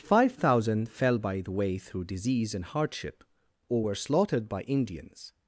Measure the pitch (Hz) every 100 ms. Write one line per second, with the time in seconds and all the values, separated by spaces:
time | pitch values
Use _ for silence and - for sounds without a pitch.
0 | - 214 254 - 156 120 110 110 113 -
1 | 127 120 104 95 95 95 101 92 - 95
2 | 87 95 110 127 110 101 90 147 151 -
3 | 73 _ _ _ _ _ _ 120 107 101
4 | - 151 208 131 107 98 - 139 113 80
5 | - - - _